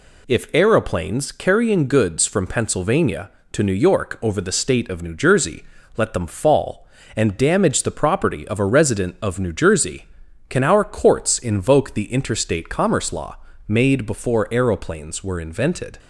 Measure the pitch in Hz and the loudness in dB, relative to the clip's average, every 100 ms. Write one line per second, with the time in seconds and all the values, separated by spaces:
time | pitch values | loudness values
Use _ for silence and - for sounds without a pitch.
0 | - - - 117 - 143 208 175 - 95 | -20 -20 -2 -2 0 2 4 4 2 -6
1 | 85 117 139 - - 202 233 196 135 139 | -4 -6 -6 -4 0 2 2 0 2 2
2 | 92 80 - 104 92 120 110 98 90 135 | 2 0 -2 -2 -2 -4 -2 -4 0 2
3 | 147 78 95 _ _ - 101 95 165 185 | 0 -2 -12 _ _ -2 0 2 2 2
4 | - - 113 101 92 - - 127 110 87 | -2 -4 -2 -2 -4 -4 0 0 0 -8
5 | 85 80 151 196 87 67 - - - - | -8 0 4 4 2 -8 -20 -20 -14 -4
6 | 107 92 85 - 151 123 - - - - | -2 -2 -6 0 2 2 0 -12 -20 -20
7 | - - 110 95 135 190 175 120 107 - | -10 0 0 2 0 4 2 2 -4 0
8 | 151 190 98 76 73 104 98 135 151 104 | 0 2 0 -4 -8 -2 4 4 4 2
9 | 90 - 107 92 92 80 170 208 - 69 | -2 -4 -6 -4 -6 2 2 2 0 -6
10 | - - - - - 131 139 208 202 - | -18 -20 -20 -20 -6 -2 2 2 0 2
11 | 226 - - - 120 104 92 143 135 - | 4 4 0 -4 -2 -2 4 4 4 -6
12 | 104 127 - 113 - 85 - - 269 139 | -2 -4 -2 -4 -2 -4 -4 -2 0 0
13 | - 82 71 - - - - 107 135 135 | -2 -8 -10 -14 -20 -16 -2 2 4 2
14 | 107 98 127 117 101 117 127 95 - 80 | -2 -6 -2 0 0 0 0 0 -4 -10
15 | 76 - 95 90 80 80 139 180 - - | -10 -10 -6 -6 -6 -2 -2 -2 -10 -14